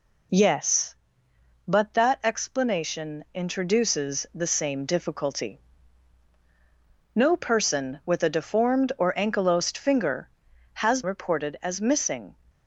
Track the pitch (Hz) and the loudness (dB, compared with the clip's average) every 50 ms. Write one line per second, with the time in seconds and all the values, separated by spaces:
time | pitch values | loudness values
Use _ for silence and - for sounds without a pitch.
0 | _ _ _ _ _ _ 185 185 208 185 151 139 - - - - - - - _ | _ _ _ _ _ _ 4 6 6 6 4 2 0 0 0 0 0 -4 -14 _
1 | _ _ _ _ _ _ _ _ _ _ _ _ _ - 175 208 208 214 _ 226 | _ _ _ _ _ _ _ _ _ _ _ _ _ 2 2 2 2 2 _ 2
2 | 226 254 262 - - 226 220 - - - _ 262 254 240 202 170 156 - - 160 | 2 2 2 2 0 -2 -2 -2 -10 -4 _ -2 0 0 0 -2 -2 -4 -6 -8
3 | 156 156 151 151 - _ - 185 180 180 - 196 185 175 208 233 233 208 - 151 | -8 -8 -8 -10 -14 _ -8 -6 -6 -4 -4 -4 0 2 2 2 2 2 0 -2
4 | 143 139 139 139 - - - 156 170 160 - - 160 147 139 135 139 131 175 170 | -2 -4 -4 -6 -8 -8 -6 -4 -4 -2 -2 -2 -2 -4 -4 -4 -2 -2 -2 -2
5 | - 175 151 - 151 139 135 - 131 107 95 - _ _ _ _ _ _ _ _ | -2 -4 -6 -4 -4 -4 -4 -4 -8 -8 -10 -14 _ _ _ _ _ _ _ _
6 | _ _ _ _ _ _ _ _ _ _ _ _ _ _ _ _ _ _ _ _ | _ _ _ _ _ _ _ _ _ _ _ _ _ _ _ _ _ _ _ _
7 | _ _ _ 214 254 311 349 339 - - 233 214 202 - - 139 135 131 131 143 | _ _ _ 2 4 4 2 0 0 0 0 0 2 0 -2 -2 -4 -6 -10 -10
8 | _ - 175 170 170 160 151 165 147 - - 214 233 247 262 262 269 254 - - | _ -2 0 2 2 0 0 -2 -4 0 0 2 2 4 2 2 0 0 0 0
9 | 185 180 - 185 202 220 208 208 190 180 175 175 170 - - - - 277 277 254 | 0 0 0 0 -2 0 0 2 2 2 2 2 0 -2 -6 -2 0 2 2 2
10 | 185 147 127 135 - _ _ _ _ _ - - _ _ _ - - 214 262 - | 2 0 -2 -4 -8 _ _ _ _ _ -20 -20 _ _ _ -2 0 0 0 0
11 | - 180 196 - - - 165 147 147 147 147 - - 180 185 190 208 240 294 - | -2 -6 -6 -6 -2 -2 -2 0 -2 -6 -8 -6 -6 -6 -4 -2 0 0 0 0
12 | - - 139 120 104 - - _ _ _ _ _ _ | 0 -4 -4 -6 -8 -16 -20 _ _ _ _ _ _